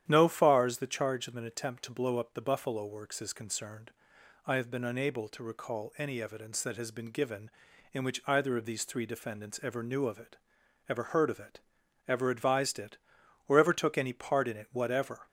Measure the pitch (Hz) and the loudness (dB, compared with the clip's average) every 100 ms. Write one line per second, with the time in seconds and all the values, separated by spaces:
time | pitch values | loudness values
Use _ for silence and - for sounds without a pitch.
0 | - 151 165 - 156 135 123 120 127 - | 6 8 8 8 8 8 4 -2 -6 -2
1 | 135 127 120 120 117 - 135 120 - 120 | -2 -2 -6 -8 -10 -6 -8 -8 -12 -4
2 | 127 120 117 - 113 135 - 107 104 104 | 0 0 -2 -6 -2 -2 0 -4 -6 -10
3 | 104 - 107 - 107 - 107 110 113 _ | -12 -10 -10 -10 -8 -8 -8 -14 -18 _
4 | _ - - _ - 131 120 123 123 123 | _ -20 -20 _ -2 -2 0 -4 -2 -2
5 | 139 123 107 - 113 110 - 113 107 - | -2 -2 -8 -10 -10 -10 -6 -6 -6 -8
6 | 147 123 107 107 110 - 131 107 113 110 | -6 -4 -6 -10 -8 -6 -6 -6 -8 -8
7 | 113 113 139 101 110 _ - - _ 139 | -6 -2 -2 -4 -12 _ -20 -20 _ -4
8 | 131 127 - 139 139 120 110 110 - 131 | -2 -2 2 2 2 -2 -2 -6 -4 -4
9 | 113 117 127 104 104 - 135 117 117 135 | -4 -6 -8 -10 -10 -8 -6 -6 -4 0
10 | 131 101 117 - _ _ _ _ - 120 | 0 -2 -16 -20 _ _ _ _ -6 -6
11 | 117 165 147 107 101 - _ _ _ _ | 0 2 2 0 -10 -20 _ _ _ _
12 | - 123 127 120 131 135 135 - 104 - | -2 0 2 2 4 4 2 -4 -10 -16
13 | _ _ _ _ - 139 160 170 156 151 | _ _ _ _ 6 8 8 4 2 2
14 | 131 123 - 139 127 107 107 123 120 127 | -2 -6 0 2 2 -4 -6 -2 0 0
15 | 135 113 - | -2 -8 -14